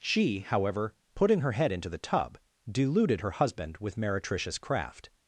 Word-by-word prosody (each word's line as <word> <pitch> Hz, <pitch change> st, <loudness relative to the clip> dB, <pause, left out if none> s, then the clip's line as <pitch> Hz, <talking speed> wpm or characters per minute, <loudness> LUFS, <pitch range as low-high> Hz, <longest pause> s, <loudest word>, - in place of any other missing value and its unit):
She, 200 Hz, -, +3 dB
however, 105 Hz, +2 st, -1 dB, 0.2 s
putting 200 Hz, -2 st, +5 dB
her 140 Hz, -1 st, +1 dB
head 155 Hz, +2 st, +2 dB
into 90 Hz, -2 st, -4 dB
the -, -, -7 dB
tub, -, -, -1 dB, 0.3 s
deluded 135 Hz, -, +3 dB
her 100 Hz, -3 st, -3 dB
husband 80 Hz, 0 st, -1 dB
with 105 Hz, -1 st, -6 dB
meretricious 100 Hz, -3 st, -2 dB
craft. -, -, -4 dB
105 Hz, 160 wpm, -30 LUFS, 100-145 Hz, 0.3 s, putting